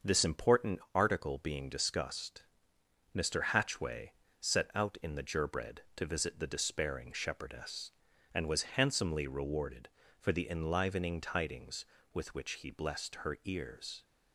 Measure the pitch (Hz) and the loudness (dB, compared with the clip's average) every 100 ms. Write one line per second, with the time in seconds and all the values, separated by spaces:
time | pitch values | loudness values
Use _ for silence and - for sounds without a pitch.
0 | 104 92 90 78 - 120 110 90 - 90 | 4 4 4 4 6 6 6 -4 0 4
1 | 104 95 76 69 80 71 67 67 - - | 6 4 0 -2 -2 -4 -4 -2 0 0
2 | 67 - - - - _ _ _ _ _ | -2 -6 -10 -14 -20 _ _ _ _ _
3 | _ 120 - 82 - 110 - - - 58 | _ -2 0 0 2 2 2 -4 -4 -6
4 | 107 _ _ _ - - - - 104 - | -10 _ _ _ 2 2 2 0 0 0
5 | 80 73 67 80 73 64 58 - - - | -4 -4 -2 0 0 -2 -6 -12 -16 -6
6 | 82 80 - - 73 76 - - 76 67 | -2 0 -2 -2 -4 0 -2 0 0 -2
7 | 60 - - 73 67 60 - - - _ | -6 -4 -4 -4 -8 -10 -10 -10 -12 _
8 | _ _ _ - 80 76 - - 135 - | _ _ _ -2 2 0 2 4 4 4
9 | 90 76 69 67 69 76 65 62 - _ | 2 0 0 -2 0 0 -2 -6 -16 _
10 | - - - 87 - 85 80 87 95 90 | -20 -2 0 2 0 0 2 2 2 2
11 | 87 85 - 90 80 64 78 - - - | 0 -2 0 0 0 -4 -10 -12 -12 -20
12 | _ - - - - - 67 - 78 73 | _ -6 -4 -6 -6 -8 -8 -4 -4 -2
13 | - - 80 71 98 92 64 64 - - | -8 -4 -4 -4 -4 -4 -4 -8 -12 -12
14 | _ _ _ | _ _ _